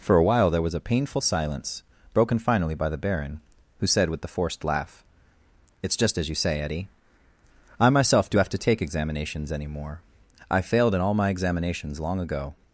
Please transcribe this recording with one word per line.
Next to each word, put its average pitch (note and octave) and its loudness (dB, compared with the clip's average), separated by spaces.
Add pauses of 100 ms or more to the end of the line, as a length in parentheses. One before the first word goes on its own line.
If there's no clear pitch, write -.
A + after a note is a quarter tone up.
For G2+ 4
a E2 8
while G#2 4
there E2 2
was E2 -2
a E2 -4
painful C3+ -2
silence, D2+ -4 (280)
broken A2+ 2
finally F#2+ 0
by D#2 -2
the D#2 -4
baron, D2+ -4 (380)
who - -4
said F#2 2
with D#2+ -4
the - -10
forced - -4
laugh: D2 -4 (800)
"It's - -2
just - 0
as D#2+ -4
you D#2+ -6
say, D#2 -2
Eddie. D#2 -6 (920)
I A#2+ 6
myself C3+ 4
do - 2
have F#2+ 4
to - -4
take A2+ 2
examinations D2+ -4
any D2 -6
more. D2 -10 (480)
I F#2 2
failed A#2 2
in F2+ 0
all G2+ 0
my G#2 2
examinations F2 -2
long E2+ -4
ago." D2 -6 (180)